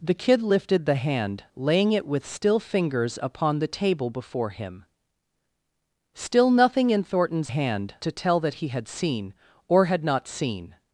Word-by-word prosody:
The 180 +3 +1
Kid 255 +6 +4
lifted 195 -5 +1
the 145 - +4
hand, 120 -8 -3
laying 170 +11 +2
it 205 -6 0
with 145 -2 -3
still 210 +2 +1
fingers 140 - -2
upon 150 +3 -1
the 155 - -1
table 185 -9 -1
before 120 -2 -6
him. 95 0 -12 1.3
Still 245 +1 +3
nothing 250 0 +5
in 210 -3 +2
Thornton's 165 -7 -1
hand 115 -7 -3
to 160 - -5
tell 175 +1 +1
that 155 -3 -2
he 160 - -6
had 125 -4 -6
seen 110 - -5 0.3
or 190 +2 +6
had 175 -3 -1
not 135 -4 -1
seen. 105 - -6
155 Hz, 165 wpm, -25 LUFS, 125-195 Hz, 1.3 s, or